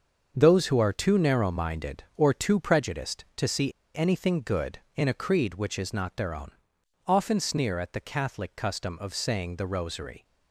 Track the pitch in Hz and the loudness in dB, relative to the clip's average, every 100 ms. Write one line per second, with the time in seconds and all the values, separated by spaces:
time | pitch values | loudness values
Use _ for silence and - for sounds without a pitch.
0 | _ _ _ 127 151 185 - 127 107 - | _ _ _ 6 8 8 4 2 2 2
1 | - 202 156 131 98 85 82 80 73 67 | 2 4 4 2 2 0 -4 -4 -6 -10
2 | - - 147 - - 202 - 160 113 78 | -16 2 2 2 2 0 4 2 2 -8
3 | 65 - - - 123 - 139 - _ - | -8 -12 -14 -4 -4 0 -2 -4 _ -2
4 | 170 180 185 175 117 95 67 - _ - | 0 2 0 -2 0 -2 -2 -8 _ -2
5 | 143 - - 190 110 90 104 - 95 104 | -2 -2 0 0 0 -2 -4 -4 -4 -4
6 | 92 - 95 76 71 _ _ _ _ _ | -4 -4 -6 -6 -10 _ _ _ _ _
7 | - 190 - 214 - 151 120 87 87 - | 0 2 2 -2 0 -2 -2 -2 -4 -8
8 | - 151 135 - 95 - 101 - 95 82 | -6 -4 -4 -6 -10 -4 -6 -4 -8 -8
9 | 98 - - 104 87 87 95 95 85 - | -8 -6 -4 -2 -4 -6 -4 -4 -4 -8
10 | 71 - _ _ _ | -12 -14 _ _ _